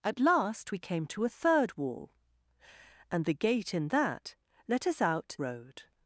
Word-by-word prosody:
At 210 +5 -2
last 265 - +3
we 200 - -4
came 170 -3 -4
to 215 +9 -3
a - - +2
third 305 -1 +3
wall, 135 -5 -6 1.0
and 170 -2 0
the 165 - +2
gate 220 - 0
in 150 -3 -1
that 295 - 0 0.3
let 250 +8 0
us 335 -4 0
out 160 0 0
road. 125 -2 -8
200 Hz, 170 wpm, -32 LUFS, 155-250 Hz, 1.0 s, last